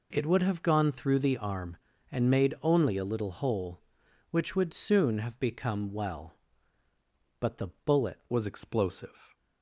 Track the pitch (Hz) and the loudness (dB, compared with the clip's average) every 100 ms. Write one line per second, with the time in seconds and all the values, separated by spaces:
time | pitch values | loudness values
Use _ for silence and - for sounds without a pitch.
0 | _ - 143 185 185 175 170 156 151 135 | _ -4 0 2 2 0 2 4 2 0
1 | 135 135 139 127 104 95 87 85 _ _ | 0 2 2 0 -2 -4 -6 -12 _ _
2 | _ 135 123 131 135 - 160 170 143 95 | _ 0 2 4 2 0 2 4 4 0
3 | 98 110 101 87 135 104 90 87 _ _ | -4 -4 -4 -4 -2 -2 -4 -10 _ _
4 | _ _ _ 170 160 190 175 - - 208 | _ _ _ -2 0 -2 -2 -4 2 4
5 | 139 107 117 - 123 - 127 104 101 104 | 4 0 -4 -4 -4 -2 -4 -4 -4 -6
6 | 101 80 82 _ _ _ _ _ _ _ | -6 -8 -14 _ _ _ _ _ _ _
7 | _ _ _ _ 117 - 95 _ - 143 | _ _ _ _ -6 -4 -10 _ 2 2
8 | 110 - _ 120 104 - - 113 95 - | 2 -6 _ -2 -2 -8 -4 0 0 -2
9 | - - - _ _ _ | -16 -20 -20 _ _ _